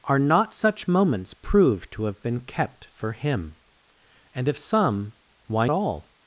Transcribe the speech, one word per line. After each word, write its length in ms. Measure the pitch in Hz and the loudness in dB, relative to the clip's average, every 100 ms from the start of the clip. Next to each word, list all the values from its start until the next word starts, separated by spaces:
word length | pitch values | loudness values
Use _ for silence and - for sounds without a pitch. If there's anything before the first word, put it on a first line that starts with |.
Are 140 | - 139 | 0 2
not 360 | 143 170 214 | 4 2 2
such 340 | - 214 208 - | 0 -2 0 0
moments 480 | 180 196 104 95 | 2 2 0 -6
proved 560 | - - 202 165 98 - | -14 2 4 4 2 -6
to 120 | - | -6
have 180 | 107 95 | -6 -4
been 180 | 120 123 | -6 -6
kept 480 | 127 - 143 _ - | -8 -6 -6 _ -20
for 200 | - 110 | -8 -8
Him? 440 | 110 147 120 78 - _ _ _ _ _ _ _ | -4 -4 -4 -6 -14 _ _ _ _ _ _ _
And 120 | 127 127 | -4 -4
if 100 | 139 | -4
some, 560 | - 220 175 101 104 - _ _ - | -2 0 2 0 -6 -12 _ _ -4
why 220 | 110 120 | 0 2
all? 400 | 165 190 78 - _ | 0 -2 -4 -10 _